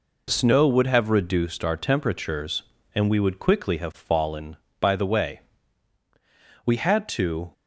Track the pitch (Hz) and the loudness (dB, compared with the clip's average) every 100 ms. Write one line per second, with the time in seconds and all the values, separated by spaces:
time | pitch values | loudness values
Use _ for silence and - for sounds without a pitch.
0 | _ _ - - 120 131 151 123 127 127 | _ _ -8 0 4 4 4 4 4 2
1 | 110 110 87 90 85 - 85 82 - 139 | 4 2 2 0 0 -4 -4 -4 -2 0
2 | 127 90 - 78 78 - _ _ _ 107 | 0 -4 -6 -6 -6 -10 _ _ _ -2
3 | 104 107 98 92 - 214 - 82 82 - | 2 2 0 0 0 0 0 -4 -6 -10
4 | _ 82 78 78 78 82 _ _ 101 98 | _ 0 0 -6 -10 -16 _ _ 0 0
5 | 98 110 78 - _ _ _ _ _ _ | 0 -2 -2 -8 _ _ _ _ _ _
6 | _ _ _ _ _ _ - 120 165 214 | _ _ _ _ _ _ -2 0 0 0
7 | 214 - 90 80 90 _ | -2 -2 -2 -2 -8 _